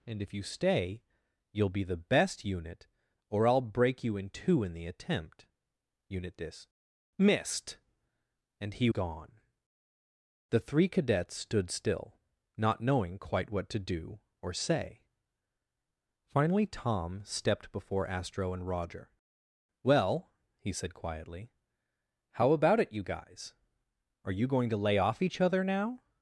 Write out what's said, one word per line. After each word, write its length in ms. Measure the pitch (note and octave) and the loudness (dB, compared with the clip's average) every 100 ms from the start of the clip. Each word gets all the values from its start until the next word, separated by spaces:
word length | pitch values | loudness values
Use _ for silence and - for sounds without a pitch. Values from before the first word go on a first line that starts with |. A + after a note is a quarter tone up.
| - | -8
And 140 | A2 | -8
if 120 | G2+ | -6
you 100 | G2+ | -6
stay, 600 | F#2+ - F3+ E3 F2+ G#2+ _ _ _ _ _ | -8 -2 2 2 -2 -8 _ _ _ _ _
you'll 180 | G#2 G2+ | 0 2
be 140 | F#2+ | 2
the 140 | F#2 F2 | -2 -4
best 460 | - C3 F#3 - | 2 4 4 -2
unit, 420 | G2+ F2+ D#2+ E2+ - _ _ _ _ | -6 -4 -6 -14 -20 _ _ _ _
or 180 | G#2 A2+ | 2 4
I'll 140 | C3 | 4
break 420 | A#2+ A2+ B2 C3 | 0 2 2 2
you 140 | A#2+ G2+ | -4 -4
in 120 | F#2+ | -6
two 340 | - - E3 | -4 2 2
in 100 | F#2+ | 2
the 140 | E2 E2+ | -4 -10
attempt. 600 | - - C3 D#2+ - _ _ _ _ _ _ _ | -10 -6 -4 -6 -18 _ _ _ _ _ _ _
Unit 280 | F#2+ F2+ - | -8 -8 -8
dis... 300 | D#2+ - - _ _ _ _ - | -12 -12 -20 _ _ _ _ 4
missed!" 600 | G3+ D3+ - - - - _ _ _ _ _ _ _ _ | 4 4 -2 -8 -8 -18 _ _ _ _ _ _ _ _
And 160 | G#2 | -8
he 140 | - A#2+ | 0 0
gone. 540 | G#2+ F2 D#2+ - _ _ _ _ _ _ _ _ _ _ _ _ | 2 -4 -6 -14 _ _ _ _ _ _ _ _ _ _ _ _
The 100 | A#2 | 0
three 280 | - C#3+ F#3+ | 2 4 4
cadets 480 | - B2 F#2+ F2+ - | 2 2 0 0 -10
stood 340 | - A2 F#2 | 0 0 0
still, 480 | - A2+ F#2+ - _ _ _ _ - | -4 -2 -2 -6 _ _ _ _ -2
not 240 | G#2+ - | 0 0
knowing 380 | A#2 C#3 F2 G2 | 2 0 0 -8
quite 320 | - F#2+ - | -4 -4 0
what 180 | G2+ F#2 | -4 -2
to 80 | G#2+ | -6
do 420 | F#2+ E2+ E2+ G#2+ _ _ | -4 -6 -6 -14 _ _
or 120 | F#2+ | -8
say. 500 | F2+ - E3 F#2 - _ _ _ _ _ _ _ _ _ _ _ _ _ | -6 -2 -2 -2 -14 _ _ _ _ _ _ _ _ _ _ _ _ _
Finally 400 | C#3 D#3 G3 G#3 | 2 4 2 0
Tom 560 | - B2 G2+ E2 F#2+ | -2 -2 -2 -2 -8
stepped 480 | G#2 - - G2+ - | -10 -4 0 0 -4
before 340 | G#2 - G2 F2+ | -12 -4 -2 -2
Astro 480 | F#2 F#2 - F#2 | -4 -6 -4 -4
and 140 | F2+ F2+ | -4 -4
Roger. 440 | F2+ E2+ - - _ _ _ _ _ _ _ | -4 -4 -10 -18 _ _ _ _ _ _ _
"Well," 460 | A#2+ C#3 F#2 D3+ - _ _ _ | 2 4 4 -2 -6 _ _ _
he 160 | G2+ | -6
said 220 | F2 F2 | -6 -8
quietly, 560 | - E2+ D#2+ E2 E2+ A2+ _ _ _ _ _ _ _ _ | -8 -8 -8 -10 -14 -14 _ _ _ _ _ _ _ _
"how 200 | - B2 | 2 4
about 280 | D#3+ D#3 A3+ | 6 4 4
it, 120 | F#3+ | 2
you 100 | G#2+ | -4
guys? 520 | F#2+ E2 - F#2 - _ _ _ _ _ _ _ | -6 -8 -8 -18 -18 _ _ _ _ _ _ _
Are 80 | G2+ | -6
you 160 | F#2+ B2+ | -2 2
going 220 | C3 A#2+ | 2 2
to 140 | G#2+ | 0
lay 140 | G#2 G2+ | 2 4
off 240 | G2 A2+ | 2 2
each 180 | F#3 - | -2 2
other 240 | F#3 F#3 | 2 2
now?" 380 | F#3+ G3 G#3+ B3+ _ _ | 0 -2 -2 -6 _ _